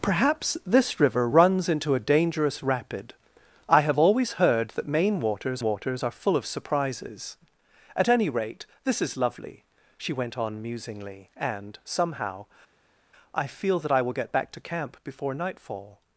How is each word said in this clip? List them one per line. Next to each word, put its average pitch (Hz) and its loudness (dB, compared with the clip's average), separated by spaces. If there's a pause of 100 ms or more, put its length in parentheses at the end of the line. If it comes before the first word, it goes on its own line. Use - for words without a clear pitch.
"Perhaps 208 0
this 233 2
river 120 4
runs 175 6
into 151 0
a 127 2
dangerous 151 0
rapid. 127 -4 (540)
I 156 6
have 147 2
always 214 4
heard 117 4
that - -4
Maine 175 0
waters 120 -2
waters 117 -2
are 123 -2
full 185 0
of 123 0
surprises." 135 -6 (580)
"At 170 2
any 233 4
rate, 113 -6 (200)
this 175 0
is 139 -4
lovely," - -4 (320)
she - -6
went 123 -4
on 107 -4
musingly, 104 -10
"and, 104 -6
somehow, 120 -4 (880)
I 139 -2
feel 190 0
that 147 -2
I 131 6
will 123 -2
get 117 -4
back - -2
to - -16
camp 160 -6
before 139 -6
nightfall." 104 -10 (160)